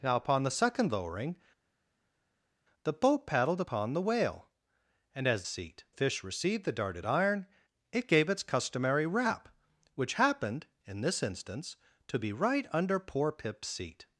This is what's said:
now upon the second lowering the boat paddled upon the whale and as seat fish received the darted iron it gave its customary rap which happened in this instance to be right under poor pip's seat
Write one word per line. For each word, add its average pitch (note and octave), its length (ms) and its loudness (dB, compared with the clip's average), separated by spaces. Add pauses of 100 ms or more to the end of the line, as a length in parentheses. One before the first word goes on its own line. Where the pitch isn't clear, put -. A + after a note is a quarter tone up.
now B2+ 120 2
upon C3+ 280 2
the C3+ 80 2
second A#3 400 2
lowering G2+ 460 -4 (1500)
the D3+ 100 0
boat C#4 320 4
paddled D#3 360 2
upon A2+ 340 -2
the E3+ 80 0
whale G3+ 480 -2 (640)
and C3 140 -2
as G#2+ 200 2
seat - 440 -10
fish - 340 -2
received F#3+ 400 -4
the D3 80 -2
darted F#2+ 340 -4
iron F#3 400 0 (460)
it B3+ 160 -2
gave D#3 200 6
its - 140 -2
customary C3 640 0
rap A3 440 -2 (440)
which C3 200 -2
happened D3+ 520 2 (200)
in G2+ 160 -6
this E3 200 0
instance G2 540 -6 (320)
to B2+ 100 -4
be G#2 140 -2
right A#3 400 0
under F#3 260 0
poor D3+ 340 -2
pip's - 360 -8
seat - 400 -10 (120)